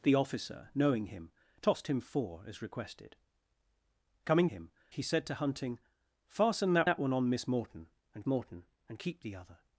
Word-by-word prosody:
The 140 - +7
officer, 135 0 -2
knowing 135 -7 +3
him, 85 -5 -13 0.3
tossed - - +2
him 135 -4 +1
four 115 - -4
as - - -12
requested. - - -10 1.1
Coming 170 +3 +6
him, 85 - -4 0.2
he - - -5
said 160 -1 +1
to - - -4
Hunting, 135 -4 -3 0.5
"Fasten 205 -4 +3
that 170 +1 +6
that 175 -3 +3
one 135 -2 +1
on 130 -1 +2
Miss 120 -2 0
Morton 110 -10 -3 0.2
and 105 - -13
Morton 120 -10 -2 0.2
and 110 - -13
keep 175 -2 -6
the 105 -3 -9
other." 90 -1 -18
130 Hz, 170 wpm, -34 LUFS, 105-150 Hz, 1.1 s, The